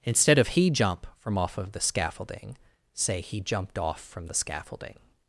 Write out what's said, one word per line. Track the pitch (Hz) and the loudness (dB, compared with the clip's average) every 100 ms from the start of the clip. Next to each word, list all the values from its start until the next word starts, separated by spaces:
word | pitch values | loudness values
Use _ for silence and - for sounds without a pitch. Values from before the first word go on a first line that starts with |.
Instead | - 113 - 151 | 2 4 6 6
of | 113 | 6
"He | - 180 | 4 4
jump | 143 104 90 - _ | 4 2 0 -10 _
from | - 101 | -2 0
off | 87 - | 0 -4
of | 95 | -8
the | 101 | -2
scaffolding," | - - 82 - 101 - 104 - _ _ _ | -2 0 -2 -4 -12 -10 -12 -16 _ _ _
say | - - 92 | -4 -2 -2
"He | - 107 | -4 -6
jumped | 92 104 98 98 | -4 -4 -4 -4
off | 80 78 | -4 -4
from | - - 85 | -10 -12 -6
the | |
scaffolding." | - - 76 - - - - _ _ | -4 -4 -8 -8 -12 -14 -16 _ _